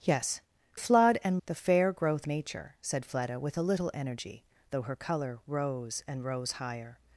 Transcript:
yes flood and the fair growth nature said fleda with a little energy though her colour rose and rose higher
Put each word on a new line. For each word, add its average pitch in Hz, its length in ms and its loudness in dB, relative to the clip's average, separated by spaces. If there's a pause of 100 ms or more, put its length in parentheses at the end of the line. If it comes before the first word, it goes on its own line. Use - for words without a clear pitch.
yes - 380 0 (340)
flood 233 480 6
and 185 200 2
the 165 100 -6
fair 180 380 4
growth 156 340 0
nature 147 560 -6
said 135 240 -4
fleda 123 320 -4
with 147 180 -4
a 170 60 -2
little 180 320 0
energy 123 500 -6 (280)
though 135 100 -2
her 127 140 -6
colour 139 500 -4
rose 135 640 -4
and 131 160 -6
rose 127 280 -4
higher 120 460 -8 (180)